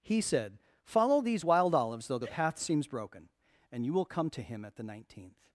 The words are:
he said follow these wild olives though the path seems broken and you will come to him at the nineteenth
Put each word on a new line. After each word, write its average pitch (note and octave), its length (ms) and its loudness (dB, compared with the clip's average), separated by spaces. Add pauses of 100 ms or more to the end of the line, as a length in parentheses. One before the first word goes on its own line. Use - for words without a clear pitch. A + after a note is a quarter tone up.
he A3 200 0
said G#2+ 400 -2 (240)
follow C4 380 4
these A3 240 -2
wild E3+ 320 4
olives A2+ 320 0
though B2+ 120 -2
the A#2 100 -4
path D#3+ 300 -2
seems D3+ 300 0
broken G2+ 420 -10 (420)
and A#2+ 140 -4
you D3 80 -2
will F#3 120 2
come D#3+ 260 -2
to C3+ 100 -10
him G#2+ 240 -10
at G2+ 100 -18
the A#2 80 -12
nineteenth G#2 560 -16 (140)